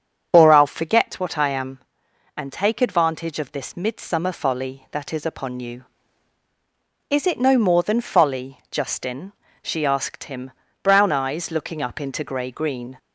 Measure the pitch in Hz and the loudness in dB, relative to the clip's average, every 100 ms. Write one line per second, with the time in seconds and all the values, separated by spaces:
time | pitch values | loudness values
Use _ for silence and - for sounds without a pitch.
0 | _ _ _ 170 156 151 147 - 160 226 | _ _ _ 8 10 8 6 0 0 0
1 | - - 180 - 143 135 131 135 _ _ | 0 -6 -6 -2 -2 -2 -6 -10 _ _
2 | _ _ _ - 139 - 202 226 240 180 | _ _ _ -10 -10 -2 -2 0 0 2
3 | 165 160 165 156 147 139 - - 196 - | 0 -2 -8 -6 -6 -8 -10 -6 -6 -6
4 | - 165 180 - 143 127 131 135 _ 151 | -4 -2 -2 -2 -2 -2 -6 -10 _ -10
5 | 139 160 165 - 131 127 120 123 - _ | -6 -6 -6 -6 -8 -6 -8 -12 -16 _
6 | _ _ _ _ _ _ _ _ _ _ | _ _ _ _ _ _ _ _ _ _
7 | _ 285 370 - 254 269 202 175 175 226 | _ 0 0 2 2 4 4 2 2 -2
8 | - 190 147 131 131 139 _ - 131 - | 2 4 4 2 -8 -16 _ -6 -4 -6
9 | 131 123 190 _ _ _ - 165 147 139 | -8 -8 -12 _ _ _ -8 -2 0 0
10 | - - - 127 131 _ _ _ 196 196 | -4 -10 -10 -10 -10 _ _ _ 2 4
11 | 202 143 135 156 - 160 - 156 123 - | 4 2 -2 -4 -4 -6 -6 -6 -6 -6
12 | 139 131 147 131 127 123 156 127 120 131 | -8 -6 -6 -4 -6 -4 -4 -4 -8 -14
13 | _ | _